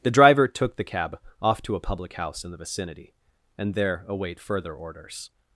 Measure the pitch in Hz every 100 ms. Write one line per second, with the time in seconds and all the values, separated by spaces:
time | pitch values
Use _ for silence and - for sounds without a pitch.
0 | 127 120 143 143 131 - 127 - - 92
1 | 80 80 - _ 110 113 - 95 - 92
2 | 90 - 82 - 87 87 82 - 90 78
3 | - _ _ _ _ - 101 101 98 90
4 | 92 98 92 85 - 101 85 78 82 80
5 | 76 - - _ _